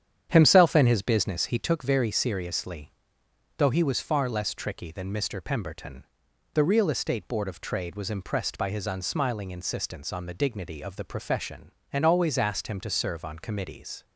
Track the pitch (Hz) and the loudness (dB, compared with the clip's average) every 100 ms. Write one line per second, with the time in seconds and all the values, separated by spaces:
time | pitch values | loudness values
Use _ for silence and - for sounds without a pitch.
0 | _ _ _ 165 151 185 170 156 123 113 | _ _ _ 8 10 8 8 6 6 4
1 | - 110 - 85 - 120 - 165 127 135 | 2 2 0 -4 -2 -2 0 -2 2 2
2 | 117 - 127 98 87 - - 80 73 _ | 2 0 0 -2 -2 -6 -6 -10 -10 _
3 | _ _ _ _ _ - 143 139 151 123 | _ _ _ _ _ 0 2 4 2 0
4 | - 151 127 107 104 - - - 82 98 | 0 0 2 -2 -4 -4 -6 -6 -8 -6
5 | 95 104 - 95 - 135 87 - 78 65 | -4 -4 -4 -6 -4 -4 -4 -8 -12 -12
6 | - _ _ _ _ - 151 220 185 131 | -18 _ _ _ _ 2 4 4 2 0
7 | - 117 - 110 95 - - 104 87 92 | -2 -4 -2 -2 -2 -6 -4 -4 -4 -6
8 | 98 101 - 131 - - 98 104 98 95 | -4 -4 -2 -4 -4 -4 -2 -2 -2 -4
9 | 92 165 135 110 98 90 - 113 - 76 | -4 -2 -2 -2 -6 -6 -6 -6 -6 -8
10 | - 92 87 87 139 104 90 78 82 95 | -6 -6 -6 -2 -2 -2 -8 -6 -8 -8
11 | - 107 - 127 - - 80 _ _ 143 | -8 -8 -2 -4 -2 -12 -16 _ _ 2
12 | 156 180 170 127 107 104 - 98 104 - | 4 4 2 2 0 -2 -4 -4 -4 -4
13 | 104 85 80 80 - 104 90 78 - - | -2 -4 -6 -8 -4 -4 -4 -8 -12 -14
14 | _ | _